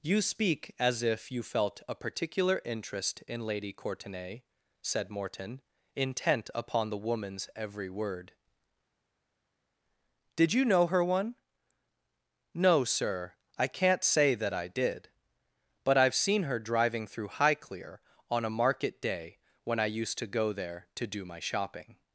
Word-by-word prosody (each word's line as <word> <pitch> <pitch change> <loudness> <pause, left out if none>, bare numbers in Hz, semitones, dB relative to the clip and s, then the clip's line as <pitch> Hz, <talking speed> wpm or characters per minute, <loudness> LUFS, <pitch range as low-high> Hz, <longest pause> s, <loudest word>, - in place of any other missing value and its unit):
You 200 +7 +3
speak 185 -5 0
as 125 -1 +2
if 115 +2 -1
you 120 -2 -4
felt 105 -2 -1
a - - -4
particular 185 +3 0
interest 105 -4 -3
in 120 -1 -6
Lady 105 -2 -3
Courtenay,' 95 +3 -8 0.4
said 95 - -2
Morton, 100 +5 -7 0.3
intent 130 -2 +1
upon 115 -2 -1
the 105 - -4
woman's 100 -3 -4
every 105 -3 -6
word.' 95 -2 -6 2.0
Did 165 0 +5
you 260 +5 +5
know 180 -7 +6
her 180 +1 +3
one'' 190 +6 +1 1.2
No, 170 -5 +6
sir, 90 -5 -1 0.2
I 125 - +4
can't 185 +6 +3
say 145 -3 +6
that 105 -3 -2
I 85 - -3
did; 125 +8 -2 0.7
but 135 0 +5
I've 130 -1 +7
seen 200 -1 +4
her 135 -5 -1
driving 115 0 +1
through 105 +1 -7
Highclere 150 +6 +1 0.3
on 120 -1 +1
a 110 0 -4
market 125 +3 +1
day 85 0 -4 0.3
when 115 -1 0
I 110 - +4
used 110 +1 -2
to 120 - -4
go 110 0 0
there 90 -2 -8
to 120 - -3
do 100 -3 -7
my 85 -1 -11
shopping. 100 -1 -4
115 Hz, 145 wpm, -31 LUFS, 100-140 Hz, 2.0 s, I've